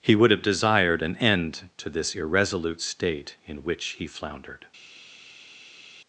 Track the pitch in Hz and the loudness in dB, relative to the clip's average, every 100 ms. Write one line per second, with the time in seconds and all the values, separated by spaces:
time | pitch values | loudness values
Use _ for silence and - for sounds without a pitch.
0 | - 107 117 98 104 92 110 107 87 82 | 4 6 6 6 2 0 2 4 4 2
1 | 80 - 120 95 82 - 90 - - 82 | -2 0 2 2 0 -8 -18 -14 -8 -6
2 | 76 95 78 92 98 95 82 82 - - | -6 -6 0 0 2 -2 -4 -6 -10 -4
3 | 90 76 71 - - 73 73 82 - - | -4 -4 -10 -18 -16 -10 -6 -6 -8 -10
4 | 78 - 78 71 65 - - - - - | -12 -10 -12 -12 -16 -20 -20 -20 -20 -20
5 | - - - - - - - - - - | -20 -20 -20 -20 -20 -20 -20 -20 -20 -20